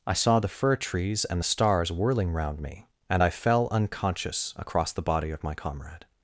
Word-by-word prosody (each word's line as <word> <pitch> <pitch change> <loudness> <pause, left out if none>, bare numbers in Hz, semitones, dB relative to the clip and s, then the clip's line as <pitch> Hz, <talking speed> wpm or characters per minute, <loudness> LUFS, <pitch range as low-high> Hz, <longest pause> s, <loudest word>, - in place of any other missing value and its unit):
I - - 0
saw 115 -1 +5
the 100 - -1
fir 135 +7 +1
trees 100 +3 -1
and 85 - -3
the 85 - -2
stars 90 -3 +3
whirling 100 +1 0
round 75 -2 -4
me, 70 - -12 0.2
and 90 0 +3
I 90 -1 +6
fell 120 +5 +2
unconscious 100 -4 -2
across - - -2
the - - -5
body 80 -1 -1
of 80 0 -9
my 75 -1 -5
comrade. 70 -4 -10
90 Hz, 200 wpm, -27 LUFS, 80-110 Hz, 0.2 s, I